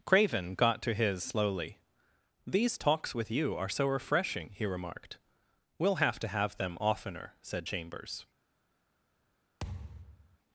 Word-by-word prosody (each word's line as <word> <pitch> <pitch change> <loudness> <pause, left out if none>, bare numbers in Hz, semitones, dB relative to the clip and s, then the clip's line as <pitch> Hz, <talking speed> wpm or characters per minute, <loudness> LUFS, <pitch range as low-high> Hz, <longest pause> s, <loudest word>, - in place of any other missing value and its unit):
Craven 120 - +5
got 115 0 +4
to 115 - 0
his 100 -5 +2
slowly. 100 -4 -1 0.7
"These 230 +5 +2
talks 155 +1 +2
with 115 -3 -3
you 135 +6 +1
are 95 +1 -3
so 140 +8 +2
refreshing," 140 +6 +1
he 110 - -2
remarked. 90 -3 -6 0.6
"We'll 190 +3 +2
have - - +4
to 115 - -1
have 105 -1 -1
them 90 -2 -2
oftener," 110 0 -2
said - - -5
Chambers. 85 0 -6
110 Hz, 125 wpm, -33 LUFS, 95-145 Hz, 0.7 s, Craven